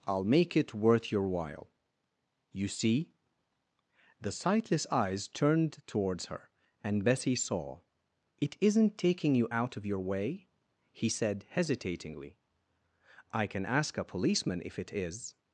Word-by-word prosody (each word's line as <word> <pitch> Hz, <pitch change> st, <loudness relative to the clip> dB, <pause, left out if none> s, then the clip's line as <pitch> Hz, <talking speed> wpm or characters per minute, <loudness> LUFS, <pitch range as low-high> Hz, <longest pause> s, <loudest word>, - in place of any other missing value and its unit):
I'll 95 Hz, -1 st, 0 dB
make 165 Hz, -, +4 dB
it 155 Hz, -6 st, +2 dB
worth 115 Hz, +2 st, +4 dB
your 100 Hz, -3 st, +1 dB
while. 85 Hz, -5 st, -5 dB, 0.8 s
You 100 Hz, +1 st, -3 dB
see." 115 Hz, -, +1 dB, 1.1 s
The -, -, -5 dB
sightless 180 Hz, -4 st, +1 dB
eyes 100 Hz, -4 st, 0 dB
turned 150 Hz, +4 st, +2 dB
towards 95 Hz, -6 st, -2 dB
her -, -, -12 dB, 0.3 s
and 105 Hz, -1 st, 0 dB
Bessie 125 Hz, +2 st, +3 dB
saw. 80 Hz, -, -3 dB, 0.6 s
"It 145 Hz, 0 st, -2 dB
isn't 210 Hz, +1 st, +5 dB
taking 180 Hz, -7 st, +3 dB
you 120 Hz, -2 st, +4 dB
out 120 Hz, +2 st, -1 dB
of 105 Hz, -, -9 dB
your 100 Hz, -1 st, -2 dB
way?" 100 Hz, -, -4 dB, 0.4 s
he 115 Hz, -, -1 dB
said 105 Hz, -3 st, -1 dB
hesitatingly. 85 Hz, -, -4 dB, 0.9 s
"I -, -, +1 dB
can 95 Hz, -1 st, -5 dB
ask 145 Hz, +6 st, 0 dB
a -, -, -1 dB
policeman 90 Hz, -, 0 dB
if -, -, -8 dB
it -, -, -8 dB
is." -, -, -6 dB
115 Hz, 140 wpm, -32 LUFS, 95-155 Hz, 1.1 s, isn't